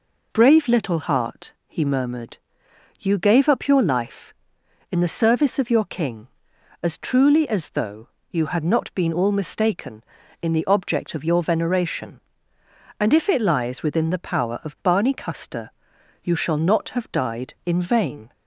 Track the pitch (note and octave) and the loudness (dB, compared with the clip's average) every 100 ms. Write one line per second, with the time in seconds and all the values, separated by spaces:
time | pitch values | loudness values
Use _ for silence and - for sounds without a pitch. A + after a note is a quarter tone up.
0 | _ _ _ - A#3+ D#4 - A#3 - E3 | _ _ _ 4 6 6 4 0 2 -2
1 | - C#3 A#2 _ - _ _ - C#3+ C#3 | 0 0 -2 _ -18 _ _ -2 0 0
2 | B2 B2 A#2 - _ _ _ _ _ _ | -2 -6 -10 -16 _ _ _ _ _ _
3 | F#3+ G3+ G3+ A#3+ C#4 C4 - C#4 F#3+ B2+ | -2 2 4 4 4 0 4 4 4 0
4 | A#2 - - _ _ _ _ _ _ E3+ | -2 -12 -20 _ _ _ _ _ _ -2
5 | F3 - A3 A#3+ D4 - A#3+ A#3 G3+ - | 0 2 2 2 0 0 0 0 0 -6
6 | C#3+ A2 A2 _ _ _ _ _ E3+ - | -6 -6 -16 _ _ _ _ _ -6 -4
7 | - B3+ C#4 D4+ D4+ F#3+ - - G#2+ G#2+ | 0 2 4 4 2 -2 -4 -6 -6 -10
8 | A2+ _ _ E3 D#3 E3 D#3 A3 - - | -18 _ _ -4 -2 -2 0 0 -2 -2
9 | E3 E3 G3 G3+ F3+ - A3 F#3+ C3+ A2 | -2 0 0 0 -4 -2 -2 -2 -12 -16
10 | _ _ _ _ E3 D#3+ - G3 - D#3 | _ _ _ _ -2 0 2 0 2 -4
11 | - D3+ D#3 E3+ E3+ E3 E3 F#3 F3 - | -4 -6 0 0 0 -2 0 0 -2 -6
12 | G#2 - _ _ _ _ _ _ - - | -12 -16 _ _ _ _ _ _ -20 -4
13 | G#3+ D#4 - D4 G#3 C#3 A#2+ B2+ D#3 D#3+ | 2 2 2 0 2 0 -2 -2 -2 0
14 | D#3+ F3 - D#3+ A#2 A#2 D3 - F#3 F3+ | -2 -4 -2 -2 -2 -4 -10 -4 0 2
15 | A#3 C4 - - - A#2 G#2+ _ _ _ | 2 -2 -6 -8 -8 -8 -10 _ _ _
16 | _ _ - E3 - D3+ E3 A3 - B3 | _ _ -4 -2 0 0 2 0 0 -8
17 | - D#3 B2+ A2+ C3 - - F3 F3 A#3 | -4 -4 -4 -6 -10 -8 -2 -2 0 0
18 | D#3 A2+ A2+ _ | 0 -6 -16 _